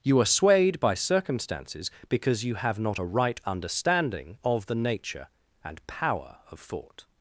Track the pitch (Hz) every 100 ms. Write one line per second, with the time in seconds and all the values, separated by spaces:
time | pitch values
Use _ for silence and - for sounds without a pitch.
0 | 139 131 110 - 196 196 185 165 117 95
1 | - 185 185 123 - 80 - 78 85 -
2 | - 120 - 113 120 101 120 104 110 98
3 | 90 107 123 - - 92 87 - - 175
4 | 151 87 67 98 123 120 104 117 120 110
5 | - 69 69 _ _ _ - 78 - -
6 | 160 95 - - - - - 85 - -
7 | - _